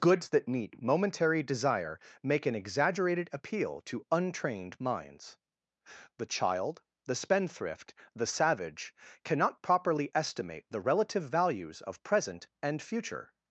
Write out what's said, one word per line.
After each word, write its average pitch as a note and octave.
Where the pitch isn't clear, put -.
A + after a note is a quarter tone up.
Goods F3
that -
meet B2
momentary D#3+
desire A2+
make C#3+
an A#2+
exaggerated E3+
appeal A#2
to -
untrained D3
minds. E2+
The A#2
child, G2+
the -
spendthrift, D#3+
the A2+
savage, A2
cannot E3+
properly E3+
estimate F2+
the G#2+
relative E3
values C#3
of -
present B2+
and D3
future. -